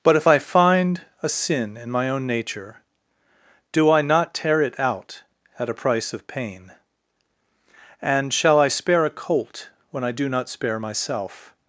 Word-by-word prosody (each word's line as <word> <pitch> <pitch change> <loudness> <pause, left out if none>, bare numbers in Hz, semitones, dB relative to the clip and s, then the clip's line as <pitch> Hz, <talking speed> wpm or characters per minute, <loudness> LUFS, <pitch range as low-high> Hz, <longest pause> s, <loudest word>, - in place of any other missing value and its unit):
But 160 - +7
if 155 +1 +2
I 155 -3 +8
find 180 +3 +3 0.2
a 155 - -2
sin 120 -9 -2
in 120 0 -12
my 125 +1 -1
own 135 0 -3
nature, 115 -3 -6 0.9
do 155 -1 +4
I 155 -1 +6
not 160 +3 +2
tear 155 -1 +1
it - - -2
out - - -3 0.4
at - - -5
a - - -3
price 115 - -2
of - - -10
pain? 95 -9 -10 1.3
And 135 -1 0
shall 155 +3 +5
I 145 -2 +5
spare 175 +1 +2
a 150 - 0
colt - - -4 0.2
when 135 -2 -6
I 120 - -1
do 140 +3 -3
not 125 -1 -3
spare 110 -1 -4
myself? 110 -1 -6
140 Hz, 170 wpm, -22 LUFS, 120-155 Hz, 1.3 s, I